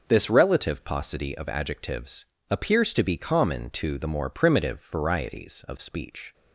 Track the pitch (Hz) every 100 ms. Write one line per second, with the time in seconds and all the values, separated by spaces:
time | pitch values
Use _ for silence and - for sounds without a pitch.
0 | _ 110 - 120 190 180 - 71 - 71
1 | - 73 69 - - 71 - - - 62
2 | 60 - - _ _ - - 220 220 -
3 | 92 85 - 165 110 65 58 - 80 71
4 | 76 76 69 - 170 131 71 55 - 82
5 | 78 87 58 55 50 - - 69 - -
6 | 64 - - _ _